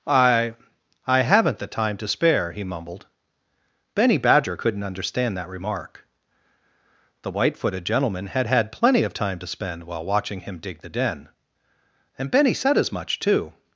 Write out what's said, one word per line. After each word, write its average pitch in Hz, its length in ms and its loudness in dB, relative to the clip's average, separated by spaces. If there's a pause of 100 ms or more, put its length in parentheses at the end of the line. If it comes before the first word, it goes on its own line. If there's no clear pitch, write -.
"I 120 480 4 (500)
I 131 160 4
haven't 160 380 4
the 104 80 -4
time 107 300 -2
to 107 100 -6
spare," 110 440 2
he 101 120 -8
mumbled. 87 440 -8 (880)
Benny 220 240 4
Badger 123 400 4
couldn't 101 300 -2
understand 98 520 -4
that 87 120 -6
remark. 92 580 -8 (1160)
The 98 80 -6
white 110 260 0
footed 95 280 -2
gentleman 104 440 -2
had 127 180 -2
had 110 260 0
plenty 240 300 2
of 104 100 -2
time 98 280 -2
to 90 60 -10
spend 85 380 -8
while 82 200 -8
watching 98 360 -2
him 92 180 -10
dig 85 240 -10
the 90 80 -14
den. 85 400 -4 (920)
And 135 120 -6
Benny 269 240 4
said 277 220 0
as 160 160 2
much, 87 260 -6
too. 104 340 0 (240)